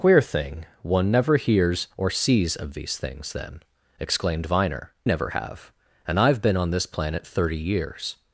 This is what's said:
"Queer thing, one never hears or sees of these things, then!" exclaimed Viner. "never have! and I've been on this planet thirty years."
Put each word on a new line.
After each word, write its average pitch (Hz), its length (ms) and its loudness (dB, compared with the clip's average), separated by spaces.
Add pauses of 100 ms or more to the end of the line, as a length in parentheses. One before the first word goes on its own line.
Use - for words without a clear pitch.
"Queer 180 200 8
thing, 73 440 -6 (160)
one 92 300 2
never 131 260 4
hears 90 480 2 (100)
or 95 140 -2
sees 92 460 0
of 71 180 -10
these 71 240 -8
things, 67 360 -10
then!" - 280 -10 (380)
exclaimed 80 480 -2
Viner. 87 460 -2 (120)
"never 80 240 0
have! - 440 -8 (360)
and 87 120 0
I've 123 220 2
been 98 160 2
on 87 140 0
this 90 160 -2
planet 80 360 -4
thirty 82 360 -2
years." 82 560 -6 (180)